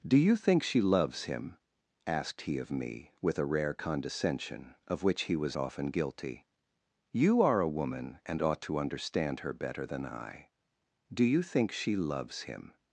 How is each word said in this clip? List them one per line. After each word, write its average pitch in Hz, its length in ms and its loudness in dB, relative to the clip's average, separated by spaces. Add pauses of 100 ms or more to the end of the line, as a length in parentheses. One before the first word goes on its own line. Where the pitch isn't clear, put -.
'Do 131 100 8
you 185 180 8
think 185 280 4
she - 180 2
loves 92 440 4
him?' 71 320 -6 (500)
asked 78 340 -4
he 73 160 -4
of 64 140 -6
me 60 400 -6 (100)
with 85 160 0
a 73 80 0
rare 73 280 0
condescension 67 1000 -4 (140)
of 87 160 -4
which 95 200 2
he - 120 0
was 73 200 -2
often 69 320 -4
guilty. 69 580 -6 (640)
'You 208 300 4
are 127 180 4
a 85 80 2
woman 65 580 -4
and 80 160 -4
ought 78 200 2
to 78 160 -2
understand 71 640 -2
her 67 120 -6
better 64 340 -6
than 67 200 -6
I. 57 440 -12 (600)
Do 120 120 2
you 139 180 4
think 120 300 0
she - 240 -2
loves 71 460 -4
him?' 50 320 -12 (180)